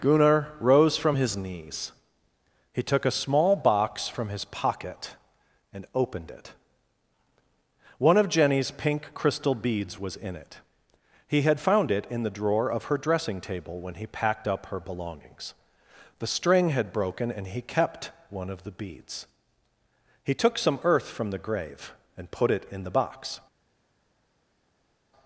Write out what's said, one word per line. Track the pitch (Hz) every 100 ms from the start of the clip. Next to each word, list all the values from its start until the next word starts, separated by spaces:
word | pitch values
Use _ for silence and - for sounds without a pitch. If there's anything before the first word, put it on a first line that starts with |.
Gunnar | 135 156 151 151 147 -
rose | 117 139 156 -
from | 156 139
his | 127 101
knees. | 95 87 78 - - _ _ _ _ _ _ _ _
He | -
took | - 139
a | 131
small | - - 147 175 196
box | 127 104 107 - -
from | - 107
his | 101 -
pocket | - 127 - 90 - - - _ _ _ _ _
and | 98 95
opened | 131 127 90 82
it. | 62 - - _ _ _ _ _ _ _ _ _ _ _ _ - -
One | 139 196
of | 196
Jenny's | 160 147 135 127
pink | - 151 147 -
crystal | - 151 - 139 123
beads | 123 107 98 -
was | 95
in | - 104 85
it. | 71 - _ _ _ _ _ _ _
He | 147
had | 147 151
found | - 208 143
it | 101 -
in | 117
the | 110
drawer | 98 104 104 120
of | 110
her | - 143
dressing | 151 165 - 95
table | - 92 82 87
when | 90
he | 85 110
packed | - 110 107 107
up | 95 -
her | 95
belongings; | 90 90 85 78 - - - - _ _ _ - - _
the | 113
string | - 170 185 175
had | 131 104
broken | 107 95 - 120
and | 117 95
he | 113
kept | - - 165 - - - _
one | 98 92
of | 92
the | 107
beads. | 92 101 73 - - - _ _ _ _ _ _ _ _ _
He | -
took | 135 233 233
some | - 135
earth | 175 143 -
from | - 107
the | 95
grave | 107 104 78 - - - _ -
and | 87
put | - 120
it | 101 -
in | 98
the | 92
box. | 117 107 - - - _ _ _ _ _ _ _ _ _ _ _ _ _ _ _ _ _ _